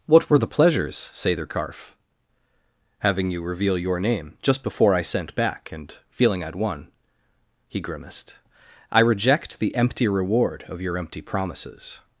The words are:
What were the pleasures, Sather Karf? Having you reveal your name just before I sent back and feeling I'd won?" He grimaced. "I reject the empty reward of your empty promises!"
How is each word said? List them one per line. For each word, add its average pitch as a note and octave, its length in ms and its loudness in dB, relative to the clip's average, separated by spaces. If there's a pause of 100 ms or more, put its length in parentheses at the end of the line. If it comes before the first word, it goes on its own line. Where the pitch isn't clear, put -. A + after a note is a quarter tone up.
What D#3 240 6
were D3 80 8
the A#2 100 2
pleasures, C#3+ 640 0
Sather F2 340 -2
Karf? - 480 -8 (1040)
Having F#2 320 0
you F2 100 -4
reveal F2+ 360 0
your F2+ 220 -2
name F#2+ 420 -4
just C3+ 200 2
before - 320 4
I F2+ 80 2
sent F2 340 0
back - 360 -4
and D#2 220 -12 (160)
feeling G2+ 340 0
I'd D#2+ 120 -8
won?" F2+ 340 -4 (800)
He G#2 100 -4
grimaced. - 600 -8 (520)
"I A2+ 80 6
reject A#2 600 2
the G#2 140 -2
empty B2 340 0
reward G2 600 0
of E2+ 140 -10
your F2+ 160 -4
empty E2 240 -8
promises!" - 800 -6 (180)